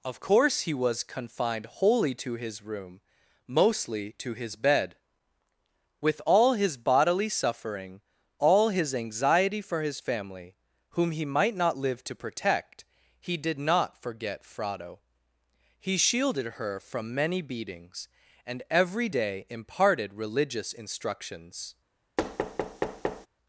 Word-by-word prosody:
Of 130 -1 -7
course 260 +8 +5
he 165 - -2
was 125 -4 0
confined 115 -2 -5
wholly 195 - +3
to 125 0 -6
his 115 -3 -7
room, 100 -4 -10 0.4
mostly 115 - +2
to 120 -1 -6
his 115 -2 -7
bed. 140 +7 +3 1.1
With 155 0 +1
all 240 +6 +7
his 200 - 0
bodily 175 - +4
suffering, 100 - -3 0.4
all 195 +9 +6
his 165 -9 0
anxiety 140 - +2
for 165 -5 -3
his 150 -3 -3
family, 95 -4 -6 0.4
whom 170 -1 +1
he 155 0 -3
might 170 +11 +2
not 170 -5 +2
live 135 -2 -2
to - - -6
protect, - - -2 0.4
he 175 -1 -3
did 160 -1 -3
not 165 +5 +1
forget 110 -4 -7
Frado. 100 -5 -8 0.8
He 190 0 -2
shielded 250 - +4
her 110 -4 -6
from 115 +4 -7
many 165 +6 0
beatings, 100 - -9 0.4
and 125 +1 -8
every 185 +8 +3
day 100 - -2
imparted 120 - +2
religious 115 +6 -2
instructions. 85 - -8
130 Hz, 125 wpm, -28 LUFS, 110-175 Hz, 1.1 s, all